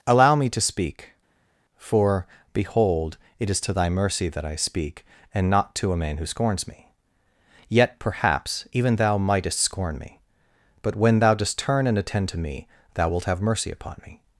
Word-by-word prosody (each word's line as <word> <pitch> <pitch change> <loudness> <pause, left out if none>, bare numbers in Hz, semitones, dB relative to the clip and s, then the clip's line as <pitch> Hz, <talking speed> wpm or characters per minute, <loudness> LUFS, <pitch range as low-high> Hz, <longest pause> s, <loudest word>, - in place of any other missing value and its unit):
Allow 130 +4 +8
me 140 -4 +1
to 115 0 -3
speak, 95 - -2 0.6
for, 100 -4 +1 0.3
behold, 95 -6 0 0.2
it 115 -3 -3
is 95 -2 +1
to 100 - -2
thy 90 -2 +1
mercy 95 0 0
that 75 0 -8
I 75 0 -7
speak 75 0 -3 0.3
and 95 -1 0
not 100 0 +2
to 100 - -1
a 90 - -1
man 75 -3 -4
who 80 0 -7
scorns 105 +4 -2
me. - - -19 0.8
Yet - - +4
perhaps - - -1
even 125 -2 +2
thou 105 -2 +3
mightest 95 -2 0
scorn 85 -7 0
me; - - -16 0.6
but - - -3
when 110 +1 +5
thou 110 -1 +7
dost 105 -1 -2
turn 135 -1 +1
and 115 -4 +2
attend 100 -1 -2
to - - -8
me, 75 -5 -8 0.3
thou 80 - +1
wilt 90 +2 -2
have 90 -1 -2
mercy 110 -1 0
upon - - -13
me. - - -21
100 Hz, 185 wpm, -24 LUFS, 85-110 Hz, 0.8 s, Allow